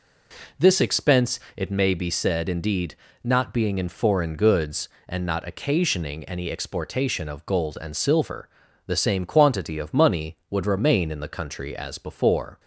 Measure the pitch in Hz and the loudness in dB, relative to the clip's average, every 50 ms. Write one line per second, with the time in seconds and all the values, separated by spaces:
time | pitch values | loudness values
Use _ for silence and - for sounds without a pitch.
0 | _ _ _ _ _ _ - - - - _ - 135 185 185 - 127 - - - | _ _ _ _ _ _ -20 -20 -20 -20 _ 4 4 4 6 6 0 0 0 0
1 | - 156 135 127 123 - - - - - - - 98 92 98 98 98 98 95 82 | 4 6 6 6 4 2 -2 -10 -12 -18 -6 -6 -4 -2 0 2 2 2 2 0
2 | 87 87 - - - 101 85 82 82 87 87 85 80 107 101 92 87 80 - _ | -2 -4 -4 -2 0 0 0 0 -2 -2 -2 -2 0 0 0 0 -2 -6 -8 _
3 | - - _ _ - 120 127 127 127 - - 120 110 104 98 95 92 87 - - | -20 -20 _ _ -2 0 0 0 0 0 -2 -2 0 0 0 -2 -2 -4 -4 0
4 | - 107 98 92 85 82 78 76 104 110 101 87 78 76 73 - - - _ _ | 2 2 2 2 0 -2 -2 2 4 4 4 4 2 -2 -6 -8 -10 -12 _ _
5 | _ - - 92 90 87 82 82 - 90 - - - 143 143 170 180 - - 92 | _ -8 -6 -4 -2 -2 -2 -2 -4 -8 -12 -8 -4 0 0 0 0 0 -2 -4
6 | 82 71 71 80 - - 92 87 87 82 76 - - - - 90 80 - - 127 | -4 -6 -6 -8 -8 -8 -6 -6 -4 -6 -6 -6 -8 -6 -4 -6 -6 -4 -2 -2
7 | 139 123 - - 87 76 73 76 - - 98 90 80 76 73 - - 78 73 - | -2 -2 -2 -4 -6 -6 -8 -10 -4 -2 0 0 0 -2 -6 -8 -10 -8 -6 -2
8 | - 139 151 165 143 - 64 55 - _ _ _ _ _ _ _ _ - 95 - | 0 2 2 2 0 -2 -6 -12 -12 _ _ _ _ _ _ _ _ -4 -2 0
9 | - 120 101 95 92 - - 156 147 143 123 104 82 - 80 76 76 76 - 135 | 0 0 0 0 -2 2 6 6 6 6 4 0 -4 -4 -6 -6 -6 -2 2 4
10 | 160 143 95 80 78 80 - _ _ _ 98 98 87 104 98 95 113 151 135 98 | 4 4 4 0 -4 -6 -10 _ _ _ -4 -2 0 0 0 2 2 2 2 2
11 | 85 78 78 73 73 73 - - 82 76 - - 71 69 - - 69 69 67 - | 0 -2 -4 -6 -8 -8 -6 -8 -8 -8 -8 -10 -8 -8 -8 -8 -8 -10 -10 -12
12 | - - - - 127 113 90 76 55 - - _ _ | -12 -14 -6 0 2 2 2 2 -2 -8 -14 _ _